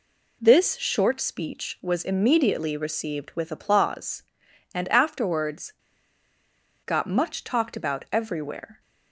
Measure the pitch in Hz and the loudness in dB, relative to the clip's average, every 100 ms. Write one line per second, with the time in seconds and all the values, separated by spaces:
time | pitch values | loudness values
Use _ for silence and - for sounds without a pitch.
0 | _ _ _ _ 220 294 359 - - - | _ _ _ _ 8 8 6 -4 -4 2
1 | 196 262 - - 156 - - - 180 175 | 2 0 -6 -6 -8 -6 -12 -8 -4 -2
2 | - 190 214 320 247 - 156 151 156 - | 0 2 4 4 4 0 -4 -4 -6 -6
3 | 151 147 143 - 160 156 - 202 160 - | -6 -6 -6 -8 -6 -8 2 2 2 -2
4 | - - _ _ _ _ _ 180 180 233 | -10 -12 _ _ _ _ _ -6 2 2
5 | 311 - 202 160 151 156 - _ _ _ | 2 -2 -2 0 -2 -6 -16 _ _ _
6 | _ _ _ _ _ _ _ _ - 160 | _ _ _ _ _ _ _ _ -4 -4
7 | - 196 339 - - 247 220 - 151 139 | 0 -2 -2 -6 -4 -2 -2 -4 -4 -6
8 | - 220 220 165 147 - - 214 _ _ | -2 -4 -2 -6 -6 -10 -14 -20 _ _
9 | _ | _